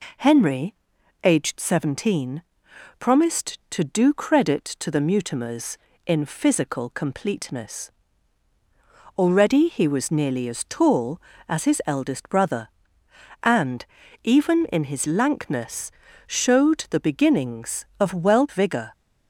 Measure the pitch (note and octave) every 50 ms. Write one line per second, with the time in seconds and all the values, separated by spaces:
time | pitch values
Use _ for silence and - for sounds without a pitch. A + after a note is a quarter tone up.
0 | - - - _ - C4+ D#4 D4 G#3 D3 C3+ B2+ C#3+ G#3 _ _ _ _ _ _
1 | _ _ _ _ - F#3+ E3 D#3 - - - - - - F#3 D#3 - D#3 C#3 -
2 | - A3+ G3 D#3 C3 B2+ C3+ E3 _ _ _ _ _ _ - - - - _ _
3 | - A#3+ B3+ C#4+ E4 E4+ - - - - - _ _ _ - - E3 C#3 _ G#3
4 | A#3+ C#4+ D4 - - - D#4+ C#4+ G3+ D#3 C#3 - _ - - _ - F3 D3 D3+
5 | C#3+ D#3+ G3 G#3 F3+ - D#3+ B2+ A#2 A#2 A#2 A#2 - - - _ _ _ _ _
6 | _ - E3+ D#3 D3 - - - - D4 C4 - C#3 _ - - A#2+ A#2+ _ -
7 | D#3+ C#3+ C3 - - - G2+ - - - D3 B2 A2 - - - - - _ _
8 | _ _ _ _ _ _ _ _ _ _ _ _ _ _ _ _ _ _ _ -
9 | _ - _ - F#3 F3 F3+ G3 G3+ G#3+ C4 C#4+ D#4+ E4+ - - F#3 D3 C#3+ C3+
10 | - - E3 D3+ D3 C#3 B2+ B2+ B2 A#2+ A#2 - - _ - - E4 D#4 A3+ C#3
11 | A#2 A#2+ D#3 - _ - - - - - E3 D#3+ - C#4+ D4+ - - - C#3+ C3+
12 | B2+ - C3 - _ - - F#3+ G3 F3 C#3 A#2 A2+ - _ _ _ _ _ _
13 | _ _ _ - - - - _ - A#3 A#3+ A3 D3+ B2+ B2 A#2+ - _ _ _
14 | - - - _ _ A3+ B3 D4 C#4+ - E4 E4+ E4 - - E3 D3+ C3+ D3 C3
15 | - D3+ D#3+ G3 B3 D4 D4 - - - D3+ B2 A2+ - - - - - _ _
16 | _ - - - _ - - - - - B3 C4 C#4+ D4+ D#4 - - _ - -
17 | - D#3 C3+ - C#4+ D#4+ C#4+ D#3+ C3 B2 A#2 A2+ A2+ - - - - _ _ _
18 | G3+ F3 F#3+ F3+ D#3+ G3+ G#3+ A#3+ C#4+ C#4+ - F#3 G3 F#3+ - B2 A2 A2+ - _
19 | _ _ _ _ _